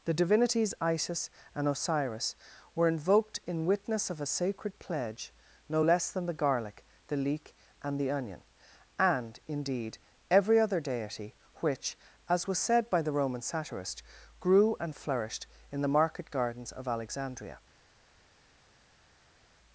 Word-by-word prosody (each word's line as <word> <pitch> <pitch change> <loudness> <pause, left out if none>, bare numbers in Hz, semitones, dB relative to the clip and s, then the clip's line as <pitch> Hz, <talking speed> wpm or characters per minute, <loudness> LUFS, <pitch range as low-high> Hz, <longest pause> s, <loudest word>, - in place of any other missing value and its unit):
The 165 - +1
divinities 215 +5 +4
Isis 165 +1 0 0.2
and 145 0 -1
Osiris 140 -5 0 0.4
were 170 0 +4
invoked 190 +7 +3
in 165 -2 -3
witness 205 +2 +1
of 175 -4 -6
a 145 - -3
sacred 190 +6 -2
pledge 125 - -5 0.4
no 155 0 +3
less 170 +2 +4
than 185 -2 -3
the 175 - -2
garlic, 130 -9 -1 0.2
the 145 - -2
leek, 140 +3 -2 0.3
and 140 0 -3
the 140 -1 0
onion, 125 -10 -4 0.6
and 115 -2 +2
indeed 135 -7 -4 0.3
every 200 +4 +7
other 205 -6 +3
deity 110 -6 -5 0.3
which, - - -1 0.3
as 175 +1 +1
was 190 -2 +1
said 235 +3 +3
by 175 -3 +3
the 155 - -1
Roman 135 -4 0
satirist, 150 - -5 0.4
grew 200 +4 +6
and 160 -3 -5
flourished 120 -6 -3 0.2
in 140 0 -4
the 140 0 +1
market 160 +2 +2
gardens 120 -3 -2
of 130 0 -10
Alexandria. 125 +3 -5
155 Hz, 135 wpm, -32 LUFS, 130-180 Hz, 0.6 s, every